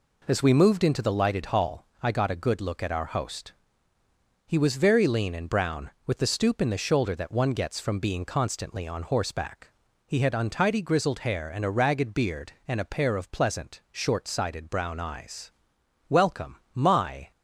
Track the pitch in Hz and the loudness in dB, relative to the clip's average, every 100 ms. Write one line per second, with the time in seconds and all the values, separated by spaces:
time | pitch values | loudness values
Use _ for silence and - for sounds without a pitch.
0 | _ _ - 135 135 131 202 190 170 139 | _ _ -2 4 6 8 8 6 2 2
1 | 110 101 101 98 - 110 90 - _ _ | 0 2 2 0 0 0 0 -4 _ _
2 | 123 110 101 90 123 107 95 85 87 82 | -2 0 -2 0 -2 -2 -4 -4 -4 -4
3 | 80 92 67 - - _ _ _ _ _ | -2 -4 -6 -12 -16 _ _ _ _ _
4 | _ _ _ _ _ 165 147 131 190 226 | _ _ _ _ _ 2 2 4 4 6
5 | 175 117 98 82 85 104 87 78 76 _ | 4 2 0 -4 -2 0 0 -4 -10 _
6 | - 127 127 - 226 226 131 98 - 147 | -6 -2 0 2 0 2 -2 -2 0 2
7 | 107 85 85 110 135 117 87 - - 101 | 2 -2 -2 0 0 0 -4 -4 -4 -2
8 | 101 90 90 147 120 - - - 82 82 | -2 -2 -2 -2 -2 -4 -8 -8 -6 -8
9 | 85 123 95 - 73 - - _ _ _ | -2 -2 0 -4 -8 -10 -20 _ _ _
10 | _ 139 135 117 113 - 196 214 165 160 | _ 0 0 0 -4 0 0 0 0 0
11 | 151 123 127 90 78 92 101 104 131 143 | 0 -2 -4 -4 -4 -4 -2 2 2 2
12 | 123 120 107 76 71 _ - 113 98 - | -2 0 -2 -2 -12 _ -6 -4 -4 -2
13 | 139 101 - - 117 - - - _ - | 0 -2 -6 -2 -2 -2 -12 -18 _ -6
14 | - 104 - - 90 80 80 95 87 82 | -2 -2 -2 -4 -4 -6 -6 -4 -4 -6
15 | 85 73 - - - _ _ _ _ _ | -6 -8 -12 -16 -16 _ _ _ _ _
16 | _ 151 190 - 71 - _ 123 151 170 | _ 4 4 0 -12 -14 _ 0 2 2
17 | 85 67 67 _ | 0 -8 -18 _